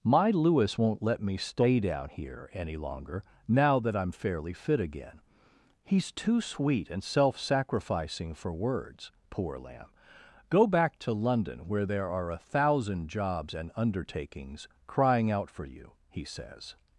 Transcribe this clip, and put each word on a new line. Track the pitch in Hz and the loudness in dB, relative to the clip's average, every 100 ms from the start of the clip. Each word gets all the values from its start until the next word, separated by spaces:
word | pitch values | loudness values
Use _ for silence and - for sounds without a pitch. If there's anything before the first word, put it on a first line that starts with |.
"My | 113 147 208 | 6 6 6
Lewis | 190 160 156 101 - | 4 4 6 4 2
won't | 110 104 | 0 2
let | 107 117 | -2 0
me | 98 95 | -2 -4
stay | - - 120 127 | -6 2 4 4
down | 98 73 73 | 2 -2 -6
here | - 69 60 65 | -10 -10 -12 -12
any | 92 82 78 | -8 -8 -6
longer, | 71 69 71 87 - - - | -8 -8 -6 -8 -8 -14 2
now | 123 147 135 | 4 6 4
that | 113 101 | 2 0
I'm | 92 | -2
fairly | - 107 85 80 | -2 -4 -2 -6
fit | 92 - 147 | -8 0 0
again. | 85 71 - - _ _ _ _ _ _ | 0 -6 -14 -20 _ _ _ _ _ _
He's | - 196 - | 2 2 2
too | - - 233 | -6 0 0
sweet | - - 143 127 78 | -2 -2 0 0 -2
and | 98 | -8
self | - 147 139 - | 0 4 4 2
sacrificing | - 135 131 110 - 90 78 - 82 | 0 0 0 -4 0 -2 -2 -8 -8
for | 80 92 | -6 -8
words, | 82 113 117 55 57 - _ _ | -4 -2 -2 -6 -16 -20 _ _
poor | - 87 65 | -4 -4 -6
lamb! | 64 62 - _ - - - - _ | -12 -16 -18 _ -20 -20 -20 -20 _
'Go | 180 226 | 4 4
back | 175 165 _ | 4 2 _
to | - | -4
London | 107 117 120 92 60 82 | 0 2 2 0 -6 -2
where | 104 101 | 0 0
there | 101 95 | 0 -2
are | 92 85 | -2 -4
a | 82 | -6
thousand | - 143 147 147 104 92 80 | -4 0 2 2 0 -4 -4
jobs | 107 98 87 78 | -4 -2 -2 -4
and | 82 82 - | -8 -8 0
undertakings | 113 95 73 78 73 73 67 73 - _ - | 0 0 -4 -8 -8 -10 -12 -12 -16 _ -6
crying | - 135 123 110 | 2 4 4 2
out | 104 98 | 0 -4
for | - 71 | -10 -12
you,' | 65 - _ _ | -12 -20 _ _
he | 87 | -10
says. | 73 - 57 - - - _ | -10 -12 -14 -16 -18 -20 _